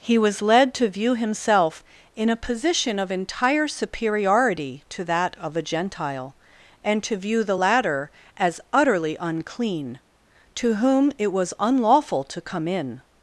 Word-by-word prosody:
He 235 0 +3
was 210 -3 +2
led 240 +5 +6
to 240 -3 +1
view 215 +6 0
himself 215 -7 +1 0.3
in 220 0 -1
a 230 - +3
position 245 - -1
of 195 -1 -3
entire 250 +11 0
superiority 210 - 0
to 190 - -8
that 175 +1 -1
of 160 -2 -9
a 165 - -1
Gentile, 155 -5 -6 0.5
and 210 0 0
to 225 - -2
view 220 +3 -1
the 200 -3 -1
latter 185 - +2 0.3
as 180 -4 -1
utterly 185 - +3
unclean, 165 - -5 0.6
to 235 -2 0
whom 265 +5 +3
it 205 -2 -1
was 185 -2 -1
unlawful 240 - +3
to 175 +5 -11
come 170 -1 -6
in. 135 -10 -5
205 Hz, 150 wpm, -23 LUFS, 170-235 Hz, 0.6 s, led